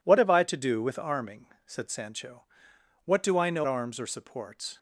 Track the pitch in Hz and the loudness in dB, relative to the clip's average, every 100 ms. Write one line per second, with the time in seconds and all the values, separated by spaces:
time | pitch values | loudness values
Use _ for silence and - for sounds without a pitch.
0 | - 208 202 175 175 156 131 113 120 - | 8 6 8 4 2 -2 -2 0 -2 -4
1 | 160 143 110 110 - _ _ - 113 - | -6 -6 -6 -14 -20 _ _ -12 -10 -10
2 | 110 110 127 123 _ _ - _ _ _ | -10 -12 -14 -20 _ _ -20 _ _ _
3 | - 190 190 180 175 170 147 127 120 117 | 0 0 2 2 0 0 0 -2 -4 -8
4 | 113 - - 127 101 113 - - | -10 -10 -12 -12 -12 -12 -14 -12